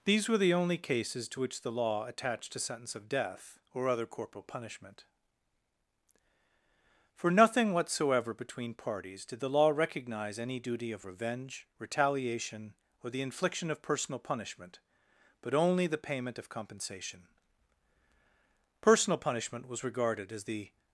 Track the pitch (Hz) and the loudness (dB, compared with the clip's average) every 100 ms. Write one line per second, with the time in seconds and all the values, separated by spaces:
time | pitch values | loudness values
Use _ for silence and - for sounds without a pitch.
0 | - 214 208 226 190 175 175 175 - 123 | 2 2 2 4 4 4 2 0 0 0
1 | 110 127 113 - 127 - 123 117 113 107 | 0 -6 -8 -4 -4 -2 -4 0 0 0
2 | 113 - 131 110 - 120 - 117 120 113 | -4 -4 -4 -4 -8 -8 -8 -8 -10 -12
3 | 107 135 101 92 - - _ 127 127 120 | -2 0 0 -4 -18 -20 _ -2 0 0
4 | 113 - 110 104 - 127 113 - 98 - | -2 -6 -10 -10 -10 -10 -10 -14 -18 -20
5 | - _ _ _ _ _ _ _ _ _ | -20 _ _ _ _ _ _ _ _ _
6 | _ _ _ _ _ _ _ _ _ _ | _ _ _ _ _ _ _ _ _ _
7 | _ - 175 185 220 247 220 175 165 - | _ 0 4 8 8 8 4 2 2 2
8 | 147 127 113 104 123 - 117 113 - 101 | 4 4 2 -6 -8 -6 -8 -6 -4 -4
9 | 92 95 - 117 135 143 156 147 160 - | -6 -14 -12 -6 2 6 6 6 0 0
10 | 123 110 104 104 120 127 120 117 117 104 | -6 -4 -4 -4 -6 -4 -4 -4 -4 -6
11 | 95 92 117 123 131 - - _ 113 - | -10 -6 -4 -4 -8 -14 -18 _ -6 4
12 | 143 139 123 113 - 107 107 - _ _ | 4 4 -2 -4 -6 -10 -14 -18 _ _
13 | 123 131 135 - 180 - 170 147 - 143 | -8 -4 -4 -2 -2 -2 -4 -6 -2 -2
14 | - 127 - 131 98 - 90 - _ _ | -2 -8 -6 -6 -6 -12 -18 -20 _ _
15 | _ _ _ _ 120 139 175 180 180 151 | _ _ _ _ 0 4 4 4 0 -2
16 | - 135 123 120 - 117 107 101 - 95 | -4 -6 -6 -8 -10 -12 -12 -12 -12 -10
17 | - 92 87 _ _ _ _ _ _ _ | -12 -14 -20 _ _ _ _ _ _ _
18 | _ _ _ _ _ _ _ _ 214 220 | _ _ _ _ _ _ _ _ 6 6
19 | - 160 151 120 - 117 127 120 127 120 | 6 0 0 -2 -4 -10 -10 -6 -6 0
20 | 117 104 98 107 101 107 98 _ _ | 0 0 -6 -10 -6 -8 -8 _ _